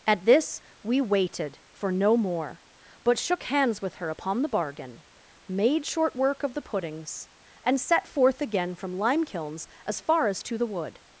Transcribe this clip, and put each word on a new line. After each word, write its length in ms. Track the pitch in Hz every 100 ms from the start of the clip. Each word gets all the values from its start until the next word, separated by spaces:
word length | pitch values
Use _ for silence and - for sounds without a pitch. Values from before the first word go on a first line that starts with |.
| -
At 180 | 208
this 360 | 190 285 302 - - -
we 160 | 208 262
waited 580 | 226 196 185 - 151 - -
for 200 | - 196
no 260 | 185 202 233
more, 440 | 196 170 143 - - - - -
but 160 | 240 240
shook 240 | - 349
hands 380 | - 285 262 214
with 140 | 190
her 140 | - 165
upon 320 | 160 190 208
the 80 | 269
bargain, 540 | 202 151 147 131 117 - - - - -
made 380 | 190 220 302
short 300 | 285 330 320
work 280 | 247 262 277
of 100 | 269
the 80 | 262
puddings, 680 | - 196 170 156 156 - - _ - -
and 160 | 254 262
set 280 | - 220 -
forth 340 | 294 254 262
again 340 | 269 196 180
from 220 | 180 185 180
Limekilns 680 | 214 311 320 180 151 160 - -
as 160 | - 214
far 260 | - 320 240
as 140 | 196
to 140 | - 226
the 100 | 233
wood. 340 | 196 139 95 - -